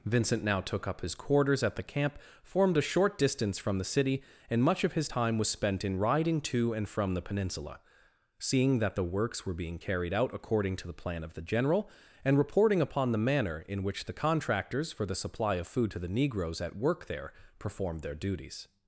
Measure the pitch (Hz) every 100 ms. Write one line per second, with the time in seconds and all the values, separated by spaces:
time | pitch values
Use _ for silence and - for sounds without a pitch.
0 | 104 120 110 117 104 98 - 101 98 -
1 | 87 - - 143 139 139 110 - - 147
2 | 143 - - - - 180 190 156 139 175
3 | 196 202 139 - 104 95 113 95 92 -
4 | 135 135 - - - 117 135 185 180 170
5 | 147 123 117 113 107 - 104 95 101 92
6 | 107 147 165 160 - 123 117 110 101 -
7 | 98 90 - 101 95 - 73 - _ _
8 | _ _ _ _ - 135 131 127 104 -
9 | 87 95 117 - - 87 85 85 - 90
10 | 87 98 127 - - 110 98 92 87 -
11 | 90 85 80 - 82 110 135 185 208 -
12 | - - 135 139 143 - 220 190 147 143
13 | 127 110 117 143 98 80 - 101 98 -
14 | - - 156 160 - 104 - 123 160 -
15 | 101 95 - - 107 90 85 - 110 -
16 | 87 104 143 110 82 82 85 98 135 175
17 | - 73 71 - - - 107 - 92 80
18 | 76 76 98 92 73 - - _